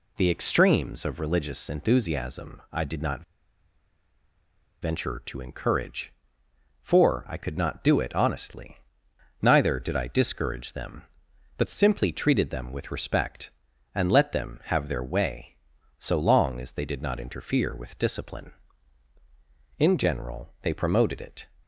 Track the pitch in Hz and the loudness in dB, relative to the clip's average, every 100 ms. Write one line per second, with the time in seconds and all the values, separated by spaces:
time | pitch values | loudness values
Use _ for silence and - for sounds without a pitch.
0 | _ - 90 85 - - 190 117 62 57 | _ 0 2 2 2 4 6 4 0 -4
1 | 78 67 78 87 73 69 - 78 - 127 | -4 -2 0 0 0 -4 -4 -2 2 2
2 | 90 71 62 - 50 - - 80 76 78 | 2 -4 -4 -8 -12 -16 -8 -6 -4 -2
3 | 76 67 - _ _ _ _ _ _ _ | -4 -4 -10 _ _ _ _ _ _ _
4 | _ _ _ _ _ _ _ _ 82 82 | _ _ _ _ _ _ _ _ -4 -4
5 | - 58 - 65 64 - 120 82 52 - | -4 -6 -8 -8 -10 -4 0 0 -2 -10
6 | - _ _ _ _ _ _ _ - 180 | -12 _ _ _ _ _ _ _ 2 4
7 | 127 62 - 78 - 78 82 - 151 131 | 6 2 -6 -8 -6 -2 -2 0 2 2
8 | 62 87 120 78 - - - - _ _ | 2 0 0 0 -4 -6 -16 -18 _ _
9 | _ _ _ _ 113 147 95 65 - 71 | _ _ _ _ 4 6 4 0 -2 -4
10 | 62 - 127 - 69 58 - 67 55 58 | 0 0 0 0 -4 -4 -8 -8 -10 -12
11 | - _ _ _ _ - 117 - 208 202 | -20 _ _ _ _ -4 2 6 4 4
12 | 95 - - 123 76 64 62 67 - 69 | 0 2 2 2 2 -4 -6 -8 -6 -6
13 | - - - - - _ _ _ _ 101 | 0 0 -2 -8 -16 _ _ _ _ -2
14 | 90 123 139 73 57 58 - 82 71 65 | 4 4 4 -4 -6 -12 -2 -2 -2 -6
15 | 64 92 85 58 - _ _ _ _ _ | -2 -2 -2 -6 -16 _ _ _ _ _
16 | - 82 85 127 71 62 64 - 71 69 | -2 2 4 4 4 -2 -6 -6 -4 -4
17 | 71 62 60 - - 131 69 57 60 - | -4 -6 -8 -10 -2 0 0 -4 -12 -4
18 | 117 - - 53 - - _ _ _ _ | -2 -2 -6 -12 -12 -20 _ _ _ _
19 | _ _ _ - _ _ _ - 165 185 | _ _ _ -20 _ _ _ 0 2 4
20 | 85 64 58 57 - - 87 78 85 101 | 2 0 -6 -10 -12 -6 -4 0 2 2
21 | 104 69 - - - _ | 2 -2 -10 -14 -18 _